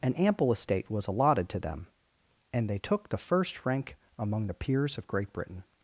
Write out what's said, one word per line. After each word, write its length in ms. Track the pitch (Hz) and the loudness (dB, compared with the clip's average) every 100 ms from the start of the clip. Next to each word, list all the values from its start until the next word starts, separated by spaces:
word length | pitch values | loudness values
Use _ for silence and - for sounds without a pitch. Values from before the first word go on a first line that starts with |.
An 120 | 131 | 0
ample 380 | 127 196 202 131 | 4 2 4 2
estate 380 | 110 - 95 - | 2 2 0 0
was 180 | 110 101 | -2 -2
allotted 420 | 98 143 135 87 | 4 4 4 0
to 100 | - | -4
them, 280 | - 78 90 _ _ _ _ _ _ | -4 -8 -12 _ _ _ _ _ _
and 160 | 120 107 | -2 0
they 80 | |
took 340 | 101 - 208 - | -4 -2 -2 -2
the 80 | - | -6
first 480 | - 180 185 - | 0 0 0 -4
rank 320 | 127 131 131 - _ - | -2 -2 -4 -14 _ -6
among 300 | 104 107 104 | -2 -2 -4
the 80 | |
peers 440 | 92 - 135 143 - | -4 0 0 0 -4
of 80 | - | -4
Great 260 | 98 101 | -4 -2
Britain. 320 | - - 92 - _ | -6 -8 -10 -16 _